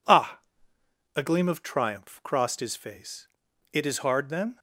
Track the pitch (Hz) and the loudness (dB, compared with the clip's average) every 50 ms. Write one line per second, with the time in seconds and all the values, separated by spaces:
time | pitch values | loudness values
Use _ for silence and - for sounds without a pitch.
0 | _ - 202 156 123 - - - _ _ _ _ - _ _ _ _ _ _ _ | _ 8 6 6 6 2 -12 -18 _ _ _ _ -20 _ _ _ _ _ _ _
1 | _ _ _ 151 139 147 165 175 180 180 165 - - - - 143 120 110 104 101 | _ _ _ -4 0 0 0 2 2 0 -2 -4 -8 -4 -2 0 0 0 -2 -6
2 | - - - - _ - 147 135 123 117 - - 131 110 - - - 110 104 104 | -14 -20 -20 -18 _ -2 0 0 0 0 -2 -6 -6 -8 -8 -10 -12 -16 -16 -16
3 | 101 - - - - _ _ _ _ _ _ _ _ _ - 151 143 143 131 - | -16 -16 -16 -16 -18 _ _ _ _ _ _ _ _ _ -4 -2 -2 -2 -4 -2
4 | - 135 127 135 139 135 156 175 202 233 247 _ | -2 0 0 0 -2 -4 -6 -4 -4 -6 -6 _